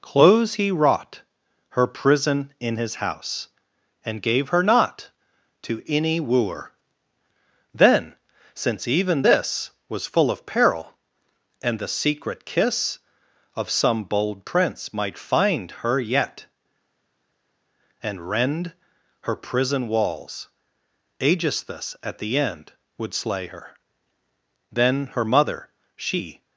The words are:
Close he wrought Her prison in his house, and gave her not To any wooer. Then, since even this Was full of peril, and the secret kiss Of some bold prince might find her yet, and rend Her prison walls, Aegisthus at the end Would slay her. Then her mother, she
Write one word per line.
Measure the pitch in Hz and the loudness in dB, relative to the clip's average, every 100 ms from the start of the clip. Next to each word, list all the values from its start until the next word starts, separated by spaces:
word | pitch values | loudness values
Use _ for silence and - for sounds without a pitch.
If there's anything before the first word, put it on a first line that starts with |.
Close | - 143 160 226 220 | 0 8 8 8 2
he | - 202 | -2 -2
wrought | 175 151 107 - - _ _ _ _ _ | 4 4 2 -4 -20 _ _ _ _ _
Her | - 123 | 0 0
prison | - 135 147 143 143 139 _ | 2 4 4 2 -2 -4 _
in | 120 | -4
his | 113 117 | -2 -4
house, | - 98 80 - - - _ _ _ _ _ | -4 -6 -6 -8 -10 -12 _ _ _ _ _
and | - 110 | -8 -4
gave | 113 120 139 | 0 0 2
her | 175 | 0
not | 190 240 170 - - _ _ _ _ _ | 4 4 2 -4 -20 _ _ _ _ _
To | - 113 - | -6 -6 -2
any | 151 160 160 | 0 0 -2
wooer. | 131 123 101 80 - _ _ _ _ _ _ _ _ _ _ | 2 2 2 -4 -12 _ _ _ _ _ _ _ _ _ _
Then, | - 202 208 80 - _ _ - | 4 6 6 -2 -18 _ _ -20
since | - 127 107 123 | -4 -2 -2 -2
even | 147 185 151 | 0 2 2
this | 175 151 - - - _ _ | 4 4 2 -8 -10 _ _
Was | 107 - | -8 0
full | 170 139 | 2 2
of | 101 | 0
peril, | - 233 233 85 - _ _ _ _ _ _ _ | -4 2 2 2 -10 _ _ _ _ _ _ _
and | 123 110 | -4 -4
the | 101 | -4
secret | - 151 147 113 92 | -2 -2 0 -6 -8
kiss | - - 226 - - - _ _ _ _ _ | -4 0 0 -2 -6 -8 _ _ _ _ _
Of | - 104 | -8 -4
some | - 131 113 | 0 0 0
bold | 95 104 107 98 | -2 0 0 -4
prince | - 175 165 95 - | -4 0 0 -4 -8
might | 107 101 - | -4 -4 -6
find | - 131 202 151 90 | -2 0 2 -2 -6
her | - 117 135 | -6 -2 -2
yet, | 110 131 104 - - _ _ _ _ _ _ _ _ _ _ _ _ _ _ _ | 0 -2 -2 -8 -20 _ _ _ _ _ _ _ _ _ _ _ _ _ _ _
and | 110 98 85 | -8 -8 -4
rend | 107 127 160 170 _ _ _ _ _ | -2 0 -2 -6 _ _ _ _ _
Her | - 107 | -6 -6
prison | - 127 131 135 117 | -2 -2 0 -2 0
walls, | 110 98 78 - - - _ _ _ _ _ _ _ | 0 0 -4 -12 -16 -18 _ _ _ _ _ _ _
Aegisthus | 135 175 160 - - 80 - - | 0 2 -2 -4 -10 -12 -12 -10
at | 113 - | -10 -8
the | 107 131 | -4 -2
end | 127 82 - _ _ - | -2 -6 -16 _ _ -10
Would | 110 | -8
slay | - 117 95 90 | -6 -4 -6 -6
her. | 90 - _ _ _ _ _ _ _ _ _ _ | -14 -18 _ _ _ _ _ _ _ _ _ _
Then | 120 123 135 139 | 0 0 0 -4
her | - | -4
mother, | 110 131 127 78 - _ _ - | 2 2 2 -4 -12 _ _ -12
she | - 185 87 - _ | -6 -6 -6 -16 _